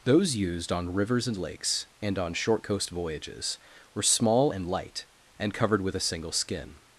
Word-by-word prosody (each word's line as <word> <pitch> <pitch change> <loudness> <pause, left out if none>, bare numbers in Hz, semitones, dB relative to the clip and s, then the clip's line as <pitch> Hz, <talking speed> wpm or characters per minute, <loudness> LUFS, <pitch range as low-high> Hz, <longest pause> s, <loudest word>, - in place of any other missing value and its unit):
Those 155 +3 +5
used 85 -4 -3
on 90 -1 -2
rivers 115 +5 +1
and 115 -4 -2
lakes 90 - -1
and 100 -2 -2
on 85 -3 -2
short 110 +5 +1
coast 100 -2 -1
voyages, 85 -2 -5 0.3
were - - -4
small 120 +6 +6
and 95 - -5
light 95 +1 -5 0.3
and 105 -1 -2
covered 110 -3 +2
with 95 0 -3
a 95 - -3
single 80 -2 -1
skin. - - -2
95 Hz, 180 wpm, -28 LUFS, 90-110 Hz, 0.3 s, small